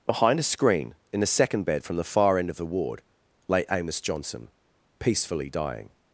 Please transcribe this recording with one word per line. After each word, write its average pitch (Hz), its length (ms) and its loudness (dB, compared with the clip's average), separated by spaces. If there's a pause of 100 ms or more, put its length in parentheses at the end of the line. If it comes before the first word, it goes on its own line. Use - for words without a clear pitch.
Behind 117 320 2
a 156 40 0
screen, 85 520 2 (180)
in 101 60 -2
the 104 80 2
second 123 360 2
bed 76 200 -2
from 87 120 -8
the 85 80 -2
far 98 360 4
end 90 100 -2
of 85 80 -8
the 85 80 -6
ward 82 380 -4 (440)
lay 92 220 2
Amos 87 320 -2
Johnson, 71 480 -8 (500)
peacefully 85 500 -2
dying. 64 420 -6 (240)